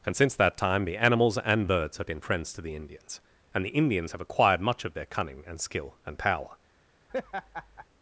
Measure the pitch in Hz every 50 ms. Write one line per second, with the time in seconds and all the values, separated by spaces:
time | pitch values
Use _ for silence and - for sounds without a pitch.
0 | - 104 92 - 139 135 - - 101 87 - - 101 92 92 101 101 82 87 107
1 | 117 120 120 117 120 117 101 123 - 110 107 110 104 90 92 87 78 78 - -
2 | 82 - 82 76 - - 98 87 80 - - - 82 80 78 78 78 73 76 -
3 | _ - - - _ _ _ _ _ _ - 104 92 107 120 147 160 143 107 90
4 | 82 80 - 87 87 - - - 117 101 92 85 95 - - - - 90 - 80
5 | 76 _ - - 92 76 67 67 73 - 85 80 - - - 90 71 67 - _
6 | _ - 78 - - 104 92 76 67 - - _ _ _ _ _ _ _ _ _
7 | _ _ - 262 - - - 190 - _ _ 165 - _ _ - - _ _ _